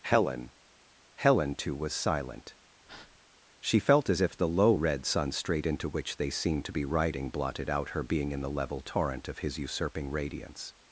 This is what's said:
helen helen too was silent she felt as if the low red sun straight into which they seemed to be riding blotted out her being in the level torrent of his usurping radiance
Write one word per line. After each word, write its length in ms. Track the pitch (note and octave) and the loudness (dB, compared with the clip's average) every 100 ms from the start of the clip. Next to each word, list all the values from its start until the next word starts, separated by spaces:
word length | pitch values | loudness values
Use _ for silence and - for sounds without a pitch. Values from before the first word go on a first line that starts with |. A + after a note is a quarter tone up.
helen 460 | - A#2+ E2 B1 B1 _ _ _ _ _ _ | 4 4 4 -2 -10 _ _ _ _ _ _
helen 380 | - C#3 A#2+ C#2+ | 2 4 4 2
too 220 | C#2+ - | -2 -4
was 180 | C#2 D2+ | -4 -4
silent 600 | - G#2+ D2+ B1+ A1 - - _ _ - - - - _ _ _ _ | -2 0 0 -2 -10 -14 -20 _ _ -20 -20 -20 -20 _ _ _ _
she 180 | - A2 | 2 2
felt 300 | - C#3+ - | 6 4 6
as 120 | F2 | 2
if 160 | F#2 - | 2 2
the 120 | E2+ | 0
low 260 | F2 G#2+ | 6 6
red 320 | F#2 D#2+ C#2 | 6 2 0
sun 280 | - - C#2+ | -2 0 0
straight 340 | - - D#2+ D#2+ | -2 -2 0 0
into 240 | D2+ D#2 | -2 -2
which 260 | D#2+ - - | -4 -6 -4
they 140 | C#2+ | -4
seemed 340 | - F2 D2+ | 0 0 0
to 80 | - | -2
be 140 | D#2 C#2 | -4 0
riding 440 | D#2+ D#2+ C#2 C2+ | 2 0 -2 -4
blotted 380 | D2+ C2+ - C#2+ | -2 -4 -4 -2
out 220 | D2 C#2+ | -2 -2
her 140 | D#2 | -6
being 280 | B1+ D#2+ C#2+ | 0 0 0
in 80 | C#2 | -2
the 160 | C#2 C#2+ | -4 -4
level 240 | C2+ C#2 | -4 -6
torrent 480 | - G2 D2+ C2 - | -4 -2 -2 -2 -8
of 120 | D2 | -6
his 180 | D#2 D2 | -6 -4
usurping 520 | C2+ - D#2 E2+ C#2 | -8 -4 -4 -4 -4
radiance 640 | D2 D2 C#2 - - - - _ | -4 -4 -8 -12 -14 -16 -18 _